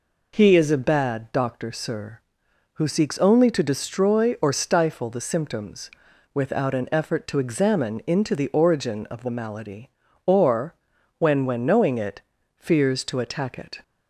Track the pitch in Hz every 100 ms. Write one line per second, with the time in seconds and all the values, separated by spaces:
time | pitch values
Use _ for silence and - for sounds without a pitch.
0 | _ _ _ - 208 175 151 147 123 151
1 | 131 113 117 135 123 - 113 - - 107
2 | 107 113 _ _ _ _ _ - 156 -
3 | 147 - 185 240 247 - 143 135 - -
4 | 196 214 233 240 147 131 - 180 160 -
5 | 117 120 - 170 151 110 101 - - -
6 | _ _ _ 143 135 - 135 131 123 156
7 | 156 160 - 143 127 110 202 202 113 110
8 | - 175 214 160 143 151 170 156 127 104
9 | - 117 120 120 113 107 107 101 131 _
10 | _ _ - 190 156 113 151 _ _ _
11 | _ _ 160 139 131 120 127 226 180 120
12 | 101 - _ _ _ _ - 160 135 131
13 | - 127 117 - 131 - - - _ _